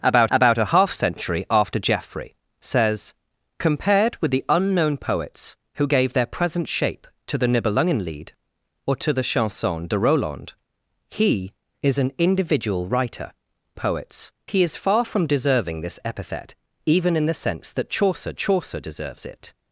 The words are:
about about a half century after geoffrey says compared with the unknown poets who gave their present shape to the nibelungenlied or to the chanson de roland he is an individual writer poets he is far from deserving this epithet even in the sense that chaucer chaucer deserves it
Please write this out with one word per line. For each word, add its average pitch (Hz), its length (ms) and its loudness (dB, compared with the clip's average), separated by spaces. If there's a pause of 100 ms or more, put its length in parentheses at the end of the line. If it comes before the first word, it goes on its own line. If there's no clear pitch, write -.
about 117 280 4
about 120 280 4
a 110 80 4
half 185 260 4
century 90 580 -2
after 107 300 2
geoffrey - 560 -4 (240)
says 110 540 0 (460)
compared 196 600 2
with 139 120 0
the 131 160 0
unknown 170 500 2
poets - 580 -4 (200)
who 147 100 0
gave 131 280 0
their 123 120 2
present 175 420 -2
shape - 380 -4 (220)
to 135 100 -2
the 123 80 2
nibelungenlied 110 880 0 (540)
or 135 100 2
to - 180 -2
the 123 100 0
chanson 98 640 -2
de 104 100 0
roland 104 560 0 (560)
he 107 420 0 (300)
is 139 180 2
an 131 180 0
individual 156 720 0
writer 123 440 -4 (420)
poets - 580 -4 (140)
he 190 160 2
is 170 140 0
far 220 300 0
from 185 200 0
deserving 123 540 0
this 85 240 -6
epithet - 500 -8 (300)
even 170 320 2
in 156 80 2
the 160 100 0
sense - 380 -2
that - 160 -4
chaucer - 460 -2
chaucer 175 460 -2
deserves 76 440 -8
it - 280 -14 (180)